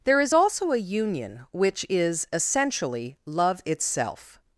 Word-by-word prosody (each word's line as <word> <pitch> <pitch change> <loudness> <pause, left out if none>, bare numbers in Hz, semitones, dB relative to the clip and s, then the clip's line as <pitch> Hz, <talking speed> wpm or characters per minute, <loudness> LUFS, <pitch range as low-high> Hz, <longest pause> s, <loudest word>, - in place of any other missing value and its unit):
There 270 +1 +5
is 285 +2 +2
also 370 0 +4
a 250 - +3
union 180 - -5
which 195 +1 0
is 170 -3 +1
essentially 160 - -1
love 175 +4 0
itself. 155 0 -3
180 Hz, 130 wpm, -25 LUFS, 155-265 Hz, -, There